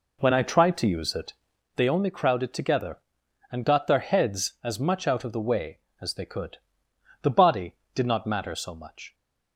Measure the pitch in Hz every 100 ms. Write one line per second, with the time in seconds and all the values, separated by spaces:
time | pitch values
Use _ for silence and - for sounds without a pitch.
0 | _ _ 131 127 123 - 175 175 110 82
1 | 80 82 - _ _ _ _ - 123 165
2 | 196 - 135 127 127 - 147 147 95 82
3 | _ _ _ _ _ 123 120 143 - 135
4 | - 196 123 98 - _ 120 104 147 185
5 | - 123 123 110 110 110 78 - _ _
6 | 90 - 92 104 82 - _ _ _ _
7 | _ _ 143 123 180 117 87 _ _ 135
8 | 123 110 107 104 90 82 - 82 76 -
9 | - _ _ _ _